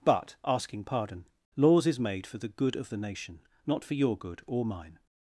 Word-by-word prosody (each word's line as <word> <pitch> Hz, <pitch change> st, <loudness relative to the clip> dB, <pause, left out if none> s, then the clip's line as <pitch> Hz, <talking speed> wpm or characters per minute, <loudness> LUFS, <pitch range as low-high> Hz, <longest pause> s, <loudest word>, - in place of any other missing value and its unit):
'But, -, -, +4 dB
asking 105 Hz, -5 st, -1 dB
pardon, 100 Hz, -7 st, -4 dB, 0.3 s
laws 160 Hz, +4 st, +8 dB
is 165 Hz, -5 st, +3 dB
made 100 Hz, -5 st, -2 dB
for -, -, -10 dB
the 115 Hz, -, -6 dB
good 130 Hz, +5 st, 0 dB
of 135 Hz, -, -6 dB
the 110 Hz, -, -6 dB
nation, 100 Hz, -4 st, -8 dB, 0.2 s
not 150 Hz, +1 st, 0 dB
for -, -, -5 dB
your 135 Hz, -7 st, +2 dB
good 90 Hz, -2 st, -11 dB
or 120 Hz, -2 st, -1 dB
mine.' 85 Hz, -7 st, -7 dB
110 Hz, 205 wpm, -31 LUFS, 95-135 Hz, 0.3 s, laws